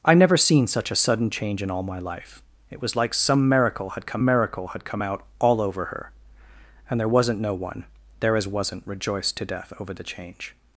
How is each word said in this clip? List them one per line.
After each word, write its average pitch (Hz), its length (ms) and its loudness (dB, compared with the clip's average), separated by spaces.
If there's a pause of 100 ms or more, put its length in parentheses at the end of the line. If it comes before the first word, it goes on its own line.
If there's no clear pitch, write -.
I 160 100 6
never 180 240 8
seen 143 300 4
such - 240 -4
a 107 40 -4
sudden 113 340 2
change 104 320 -4
in 98 80 -4
all 92 140 -4
my 92 160 -6
life; 90 420 -10 (280)
it - 120 -12
was 120 140 -4
like 117 180 0
some 139 340 2
miracle 120 440 2
had - 140 -12
come 110 180 -2
miracle 117 460 0
had - 140 -12
come 104 180 -6
out 98 200 -6 (180)
all 120 200 4
over 95 260 -2
her - 260 -12 (800)
and 120 100 -2
there 110 80 0
wasn't 117 320 2
no 104 140 -2
one 92 320 -8 (340)
there 110 160 2
as 98 120 0
wasn't 98 380 -6
rejoiced 98 520 -4
to 104 80 -6
death 90 340 -8
over 95 140 -8
the 90 100 -12
change. - 520 -14 (220)